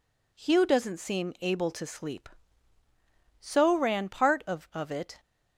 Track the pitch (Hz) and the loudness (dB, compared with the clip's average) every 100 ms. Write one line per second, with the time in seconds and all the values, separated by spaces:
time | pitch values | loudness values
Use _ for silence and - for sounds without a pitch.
0 | _ _ _ _ - 339 339 262 226 170 | _ _ _ _ 2 4 6 2 0 -10
1 | - 196 180 - 180 180 170 - 156 - | -4 -4 -4 -4 -4 -2 -2 -4 -12 -10
2 | 156 120 - - _ _ _ _ _ _ | -10 -10 -14 -20 _ _ _ _ _ _
3 | _ _ _ _ - 277 320 349 247 202 | _ _ _ _ -2 2 4 4 0 -2
4 | 196 - 269 302 - 165 - 160 151 143 | -6 2 2 2 -4 -8 -8 -10 -6 -8
5 | - - _ _ _ | -8 -14 _ _ _